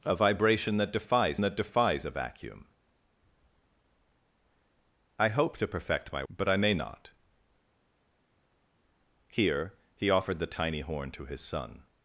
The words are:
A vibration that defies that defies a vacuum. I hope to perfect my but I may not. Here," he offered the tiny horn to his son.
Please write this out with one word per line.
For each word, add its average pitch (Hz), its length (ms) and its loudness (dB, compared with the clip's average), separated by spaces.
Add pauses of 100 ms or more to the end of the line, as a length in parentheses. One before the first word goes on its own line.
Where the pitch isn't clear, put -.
A 92 120 2
vibration 104 600 2
that 104 160 0
defies 101 480 2
that 101 160 0
defies 98 500 0
a 71 40 -4
vacuum. 58 560 -10 (2500)
I 110 80 4
hope 135 300 0
to 110 100 0
perfect - 440 -4
my 69 160 -4
but 95 220 -2
I 98 80 4
may 104 160 4
not. 62 380 -8 (2250)
Here," 85 420 2 (220)
he 101 140 0
offered 92 300 2
the 82 80 -2
tiny 80 320 -2
horn 73 320 -6
to - 140 -12
his 69 160 -8
son. 62 440 -8 (180)